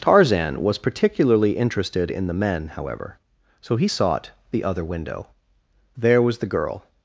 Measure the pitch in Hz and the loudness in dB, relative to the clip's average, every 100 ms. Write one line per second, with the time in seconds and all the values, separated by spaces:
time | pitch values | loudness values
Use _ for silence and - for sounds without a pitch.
0 | - 196 151 92 80 - 95 104 127 - | 6 6 6 2 0 -2 -2 -2 -4 0
1 | 208 208 139 110 107 101 117 - 92 92 | -2 2 2 4 2 0 -2 -2 -4 -2
2 | 85 - 92 87 104 85 78 - 69 57 | -2 -2 -4 -2 -2 -2 -6 -10 -10 -10
3 | - - _ _ _ _ - 117 202 - | -12 -16 _ _ _ _ -4 0 0 0
4 | 98 73 - _ _ 120 95 90 82 85 | 0 0 -6 _ _ -4 -2 -4 -6 -6
5 | 78 - - _ _ _ _ _ _ - | -6 -10 -12 _ _ _ _ _ _ -2
6 | 117 120 120 113 101 87 73 90 _ _ | 4 4 4 0 -4 -2 -4 -8 _ _